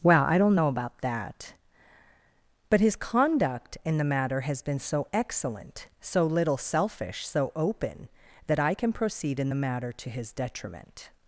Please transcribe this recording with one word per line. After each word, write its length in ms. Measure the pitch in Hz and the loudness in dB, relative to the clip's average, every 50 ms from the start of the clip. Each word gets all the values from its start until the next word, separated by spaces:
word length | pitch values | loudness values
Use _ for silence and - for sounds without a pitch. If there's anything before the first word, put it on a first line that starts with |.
| - | 8
"Well, 200 | 175 170 151 139 | 8 6 6 6
I 140 | 143 156 | 4 4
don't 180 | 180 202 208 202 | 4 4 6 4
know 140 | 175 160 147 | 4 4 2
about 300 | 131 120 120 120 _ - | 0 -2 -4 -6 _ -4
that; 520 | - 127 120 113 101 - - _ - - - _ _ _ _ _ _ - - - - _ _ _ _ _ _ _ _ _ _ _ _ _ | -4 -4 -2 -4 -6 -8 -12 _ -18 -18 -18 _ _ _ _ _ _ -20 -20 -20 -20 _ _ _ _ _ _ _ _ _ _ _ _ _
but 100 | 214 202 | 4 6
his 160 | 214 220 202 | 6 4 2
conduct 800 | - - - - 240 269 320 330 277 190 135 127 120 _ - - - - | 0 -8 0 2 4 4 4 4 2 2 0 -2 -6 _ -12 -16 -6 -2
in 140 | 160 160 151 | 0 0 2
the 60 | 147 | 2
matter 380 | 143 143 135 131 127 131 135 | 2 2 0 0 0 -2 -2
has 200 | 127 147 143 - | -2 -2 -4 -4
been 160 | - - 143 135 | -4 -4 -4 -4
so 280 | - - - 147 139 - | -4 -2 -2 -2 -2 0
excellent, 760 | - 214 254 - - - - 131 110 98 - - - - - - _ _ | -2 -2 -2 -2 -6 -6 -4 -4 -6 -6 -12 -16 -16 -18 -18 -18 _ _
so 240 | - - - 185 165 | -16 -2 0 2 2
little 320 | 160 160 170 170 160 139 | 4 2 2 2 2 0
selfish, 720 | 131 - - - 156 180 220 - - 104 - - - - | -2 -2 -2 0 0 0 0 -2 -8 -8 -8 -8 -10 -12
so 260 | - - 156 135 - - | -4 0 0 0 0 -2
open, 520 | 127 156 190 220 - 147 120 - - - - - - - - - - - | -2 -2 -2 -2 -2 -6 -6 -6 -10 -18 -18 -20 -20 -20 -20 -20 -16 -4
that 120 | - 156 143 | -2 0 2
I 160 | 147 151 | 2 0
can 200 | 190 - - 233 | 0 0 0 -2
proceed 460 | 220 - 226 214 - - - 147 135 135 | 0 0 -2 -2 -2 -4 -4 -2 -2 0
in 120 | 135 | 0
the 60 | 135 135 | 0 0
matter 380 | 139 139 131 123 123 127 123 | 0 -2 -2 -2 -4 -6 -8
to 180 | 120 - - - | -10 -10 -12 -10
his 220 | 110 123 117 - | -8 -8 -10 -8
detriment." 800 | - - 127 117 - - - 101 87 80 - - _ - - - _ _ _ | -6 -6 -6 -6 -6 -10 -12 -12 -12 -14 -16 -18 _ -20 -20 -20 _ _ _